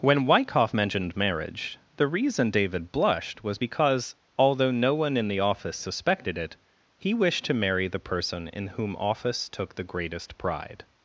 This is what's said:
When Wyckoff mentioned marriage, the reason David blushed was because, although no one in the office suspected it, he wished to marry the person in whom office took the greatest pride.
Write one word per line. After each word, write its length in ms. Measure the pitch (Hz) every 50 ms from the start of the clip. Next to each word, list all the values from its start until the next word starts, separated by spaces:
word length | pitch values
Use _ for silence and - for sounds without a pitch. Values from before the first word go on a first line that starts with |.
When 240 | - 135 143 143 131
Wyckoff 500 | 127 165 233 269 - - 143 117 110 -
mentioned 440 | 107 104 101 - 98 92 87 85
marriage, 600 | 95 101 101 87 78 80 85 85 - - - - - _ _ _
the 100 | - 147
reason 440 | 139 160 165 - 285 220 - 123 113
David 420 | 95 107 101 92 90 87 82 85 -
blushed 500 | 139 185 208 92 85 - - - - -
was 160 | 104 101
because, 580 | - 123 117 - - 156 143 135 127 120 - - _ _ _ _ -
although 320 | 135 135 139 131 131 131
no 240 | 127 120 120 131 147
one 220 | 156 156 147 139
in 120 | 120 110 101
the 120 | 101 95
office 380 | 98 101 98 - - 87 82 -
suspected 580 | - 98 - - - 175 190 - - 95 82
it, 220 | 85 82 78 - _ _ _ _ _ _ _ _ _
he 160 | - 190 226
wished 320 | 233 196 175 - - -
to 80 | - 143
marry 340 | 117 104 95 95 92 92 92
the 100 | 90 92
person 500 | _ - 92 87 85 - - 87 85 78
in 180 | - 101 101
whom 280 | 101 - - 110 101 95
office 520 | - 95 104 110 - - 123 117 - - -
took 260 | - - 95 - -
the 80 | -
greatest 540 | 92 - - 90 85 82 82 80 - - -
pride. 480 | - - 90 82 73 - - - - - _ _ _